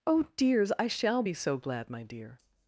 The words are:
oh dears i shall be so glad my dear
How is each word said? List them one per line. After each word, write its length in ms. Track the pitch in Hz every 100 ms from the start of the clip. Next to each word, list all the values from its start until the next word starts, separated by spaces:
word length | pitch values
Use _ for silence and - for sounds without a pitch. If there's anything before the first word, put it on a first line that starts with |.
| -
oh 200 | 320 302
dears 360 | - 262 247 202 -
i 80 | 226
shall 360 | - 214 247
be 120 | 202
so 240 | 165 151 135
glad 340 | 135 123 113
my 120 | 120
dear 360 | 113 117 110 127 _ _